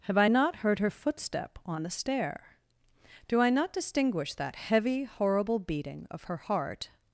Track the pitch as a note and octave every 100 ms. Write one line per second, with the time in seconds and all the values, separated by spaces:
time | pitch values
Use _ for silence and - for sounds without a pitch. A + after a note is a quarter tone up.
0 | - G3 G#3 B3 D4+ - G#3+ G3+ G3+ -
1 | D4 - - - - - - D#3+ E3 -
2 | - C4+ D3 - - _ _ _ _ _
3 | - - - A#3 A#3+ B3+ F4+ F#4+ - D4
4 | C4+ F3+ C#3+ - C#3 - - A3 A3+ C4
5 | C4 - G3+ G3 G3+ A3+ F3 D3+ C#3+ D3
6 | - E3 - E3+ - G3 C#3+ - - _
7 | _